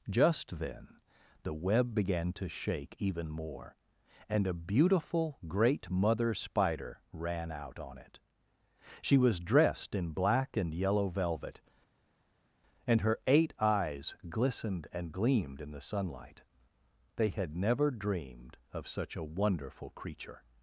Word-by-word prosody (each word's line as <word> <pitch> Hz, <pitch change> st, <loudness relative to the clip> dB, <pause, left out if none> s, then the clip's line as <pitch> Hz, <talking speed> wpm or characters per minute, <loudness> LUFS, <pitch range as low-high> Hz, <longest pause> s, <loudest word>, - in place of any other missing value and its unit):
Just -, -, +3 dB
then -, -, -8 dB, 0.5 s
the -, -, -4 dB
web 105 Hz, +9 st, +2 dB
began 90 Hz, -4 st, 0 dB
to 95 Hz, -, -6 dB
shake 80 Hz, -, -5 dB
even 85 Hz, -5 st, -2 dB
more, 80 Hz, -2 st, -9 dB, 0.5 s
and 105 Hz, -2 st, +2 dB
a 90 Hz, -, 0 dB
beautiful 155 Hz, -, +2 dB
great 110 Hz, -, +2 dB
mother 110 Hz, +5 st, +2 dB
Spider -, -, -1 dB
ran 85 Hz, 0 st, -4 dB
out 75 Hz, -4 st, -9 dB
on -, -, -10 dB
it. -, -, -20 dB, 0.8 s
She 140 Hz, -, +5 dB
was 120 Hz, -9 st, +5 dB
dressed 130 Hz, -, +4 dB
in 85 Hz, -4 st, -1 dB
black 100 Hz, -, +1 dB
and 85 Hz, -4 st, 0 dB
yellow 100 Hz, +3 st, +1 dB
velvet, 85 Hz, -4 st, -3 dB, 1.3 s
and 115 Hz, -2 st, +5 dB
her 110 Hz, +1 st, +2 dB
eight 155 Hz, +4 st, +5 dB
eyes 100 Hz, -10 st, +1 dB
glistened 105 Hz, -, -1 dB
and 85 Hz, -2 st, -6 dB
gleamed 95 Hz, -, +1 dB
in 75 Hz, 0 st, -9 dB
the 70 Hz, -, -10 dB
sunlight. 80 Hz, -8 st, -6 dB, 0.7 s
They 110 Hz, -2 st, +2 dB
had 90 Hz, -6 st, -4 dB
never 120 Hz, +10 st, +3 dB
dreamed 85 Hz, -, -5 dB
of -, -, -7 dB
such -, -, -5 dB
a 80 Hz, -, -4 dB
wonderful 80 Hz, -4 st, -2 dB
creature. -, -, -11 dB
95 Hz, 135 wpm, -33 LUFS, 80-110 Hz, 1.3 s, She